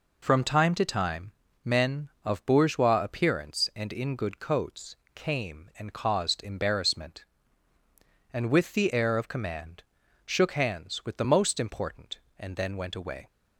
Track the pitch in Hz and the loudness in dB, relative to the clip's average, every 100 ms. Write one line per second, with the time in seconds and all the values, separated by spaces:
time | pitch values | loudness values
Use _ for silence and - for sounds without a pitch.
0 | _ _ - 135 127 147 165 175 190 107 | _ _ 2 2 4 4 4 2 0 0
1 | 90 82 101 _ _ _ 120 120 127 143 | -2 -4 -10 _ _ _ 0 2 2 -2
2 | 147 _ 107 104 - 135 156 - 120 110 | -10 _ -4 -2 4 6 6 4 4 4
3 | 95 - 170 90 76 - - - 104 110 | 0 0 0 0 -6 -2 -2 -2 -6 -4
4 | 135 127 104 - - 143 87 - - - | -4 -2 -4 -4 -2 0 0 -10 -18 -20
5 | _ - - 143 95 76 90 - 107 - | _ -10 -4 -4 -4 -12 -18 -12 -12 -2
6 | 113 101 82 - 101 98 101 104 87 - | 0 2 0 -2 -4 -2 0 2 0 -2
7 | 78 - - _ _ _ _ _ _ _ | -8 -16 -20 _ _ _ _ _ _ _
8 | _ _ _ 123 120 151 175 - 202 123 | _ _ _ -4 4 2 4 0 2 2
9 | 117 113 - 127 98 78 82 82 _ _ | 2 0 -2 -6 -4 -6 -10 -18 _ _
10 | _ _ - - 185 147 127 87 82 - | _ _ -4 2 2 4 0 -2 -8 -10
11 | - - 117 160 202 - 110 - 87 - | -8 -2 4 4 4 -2 -4 -4 -6 -6
12 | 78 - _ _ 95 95 95 98 90 95 | -18 -20 _ _ -10 -4 -4 -4 -6 -6
13 | 90 67 - _ _ | -8 -10 -12 _ _